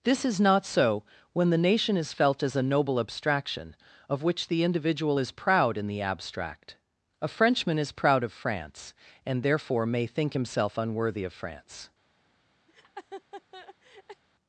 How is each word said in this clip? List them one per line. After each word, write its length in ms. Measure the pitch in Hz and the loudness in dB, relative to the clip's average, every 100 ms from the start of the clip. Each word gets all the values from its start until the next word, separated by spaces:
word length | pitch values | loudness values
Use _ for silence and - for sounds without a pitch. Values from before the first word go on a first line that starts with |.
This 220 | - 262 | 0 0
is 140 | 262 190 | 0 4
not 260 | 202 196 | 4 4
so 380 | - - 123 107 _ - _ | 4 4 4 2 _ -20 _
when 180 | 170 175 | 2 4
the 60 | 165 | 4
nation 380 | 175 226 - | 4 2 2
is 180 | 190 151 | 0 -2
felt 280 | - 143 139 | 2 2 4
as 140 | 143 | 0
a 80 | 135 | 0
noble 360 | 131 139 139 123 | 2 2 2 0
abstraction, 760 | 113 - 151 143 - - 82 - - - - | -2 -4 0 0 -2 -10 -10 -16 -20 -20 -6
of 160 | 139 | -2
which 240 | 160 175 - | -2 -2 -2
the 160 | 165 | 0
individual 560 | 170 170 151 147 156 143 | 2 0 -2 0 0 0
is 140 | 131 | -2
proud 460 | - - 190 127 104 | -4 2 4 2 0
in 100 | 101 | -4
the 140 | 104 | -4
abstract. 760 | 98 92 - - 82 76 - - _ _ _ _ | -4 -4 -8 -8 -8 -10 -20 -20 _ _ _ _
A 60 | 156 | -8
Frenchman 520 | - 226 247 - 156 | 0 0 2 -2 -2
is 120 | 147 | -4
proud 320 | - 151 131 | 0 2 2
of 80 | 120 | 0
France, 600 | - 131 98 76 - - _ - _ | -6 -6 -4 -8 -16 -20 _ -20 _
and 160 | - 127 | -4 -2
therefore 460 | 139 151 - 120 113 | 0 0 0 -2 0
may 180 | 120 | -2
think 300 | 117 - 151 | -2 -2 -2
himself 440 | 139 120 - 104 - | -2 -2 -2 -2 -2
unworthy 460 | 113 110 113 101 | -4 -2 -4 -4
of 80 | 92 | -8
France. 580 | - 90 73 _ - - _ _ _ _ _ _ _ _ _ _ 403 _ 392 _ 403 _ 381 - - 508 427 - 392 _ _ | -8 -12 -12 _ -20 -20 _ _ _ _ _ _ _ _ _ _ -20 _ -18 _ -20 _ -20 -20 -20 _ -20 -20 -20 _ _